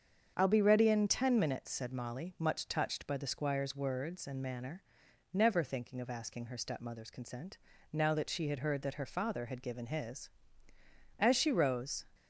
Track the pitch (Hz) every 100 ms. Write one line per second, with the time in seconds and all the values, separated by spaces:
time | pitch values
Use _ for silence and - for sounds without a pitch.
0 | _ _ _ - 185 214 202 214 220 214
1 | 208 - 262 240 156 135 - - 123 127
2 | 120 123 180 - 160 - - - 135 -
3 | - 139 139 - 147 139 139 139 139 127
4 | 147 180 - 135 131 127 127 180 _ _
5 | _ _ _ 185 226 185 147 127 117 127
6 | 123 120 117 120 117 120 - 123 117 117
7 | 110 - 120 123 180 - - - - 151
8 | 156 156 147 - 151 143 151 143 143 -
9 | 135 - 220 170 117 127 127 120 117 156
10 | 117 135 - _ - - - - - -
11 | - - 226 254 311 214 139 123 135 -
12 | - -